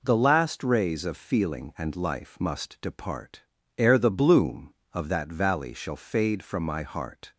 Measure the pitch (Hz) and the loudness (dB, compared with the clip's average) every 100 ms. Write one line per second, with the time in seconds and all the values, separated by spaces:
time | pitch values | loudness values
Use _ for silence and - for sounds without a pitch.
0 | 135 113 131 156 165 - 127 117 90 80 | 2 2 4 4 2 -4 0 2 2 -2
1 | 87 78 - 120 90 65 69 - 80 90 | -4 -8 -2 0 0 -2 -10 -6 -6 -2
2 | 87 65 - - 90 71 - - 95 - | -4 -4 -10 -6 -4 -4 -10 -10 -10 -8
3 | 95 65 52 - _ _ _ - 117 127 | -8 -8 -12 -20 _ _ _ 2 4 6
4 | 110 95 147 165 76 58 71 _ _ 90 | 4 2 6 6 4 -4 -16 _ _ -8
5 | 78 87 76 82 95 87 64 60 - 73 | -4 -4 -4 -2 0 0 -6 -10 -10 -10
6 | - 113 110 104 - 92 80 78 76 85 | -4 -2 0 -2 -6 -6 -4 -4 -6 -8
7 | 62 - - | -8 -12 -20